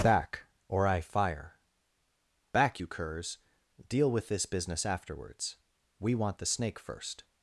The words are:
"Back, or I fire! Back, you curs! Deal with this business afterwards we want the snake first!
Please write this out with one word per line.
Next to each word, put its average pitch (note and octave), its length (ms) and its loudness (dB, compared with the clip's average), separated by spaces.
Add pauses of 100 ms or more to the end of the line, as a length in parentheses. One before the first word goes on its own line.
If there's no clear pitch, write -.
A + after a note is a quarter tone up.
"Back, G#2 420 4 (220)
or G2 200 4
I F#2 120 4
fire! E2 600 -2 (920)
Back, B2+ 280 4
you F2+ 80 -6
curs! E2 500 -8 (520)
Deal C#3 200 4
with A#2 200 0
this G2 160 0
business F2 400 -2
afterwards - 720 -6 (440)
we A#2 140 2
want G#2 220 0
the - 80 -8
snake A2 340 -2
first! - 460 -12 (180)